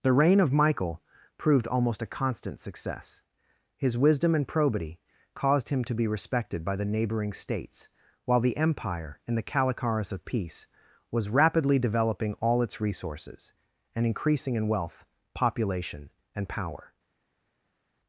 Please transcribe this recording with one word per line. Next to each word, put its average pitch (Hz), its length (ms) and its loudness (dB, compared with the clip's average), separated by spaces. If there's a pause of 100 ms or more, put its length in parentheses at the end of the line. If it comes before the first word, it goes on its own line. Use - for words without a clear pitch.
The 131 100 6
reign 165 260 6
of 160 120 4
Michael 139 500 2 (360)
proved 143 300 4
almost 123 340 0
a 113 60 -4
constant 120 520 -4
success. - 640 -6 (560)
His 123 200 0
wisdom 151 360 4
and 147 140 0
probity 104 520 -2 (360)
caused 139 340 0
him 131 160 0
to 117 100 -4
be 113 120 0
respected 104 580 -2
by 98 100 0
the 101 100 -2
neighboring 107 480 -2
States, - 560 -6 (360)
while 123 140 2
the 120 180 0
empire, 90 680 -2
in 120 80 -2
the 113 80 -2
calicaris 123 680 -2
of 95 140 -6
peace, 90 400 -4 (460)
was 110 180 0
rapidly 139 480 4
developing 113 580 0
all 120 260 0
its 113 200 -2
resources, - 720 -6 (400)
and 117 120 0
increasing 135 500 0
in 110 120 0
wealth, 95 380 -2 (280)
population 92 760 -2 (220)
and 101 140 -4
power. - 460 -8 (1160)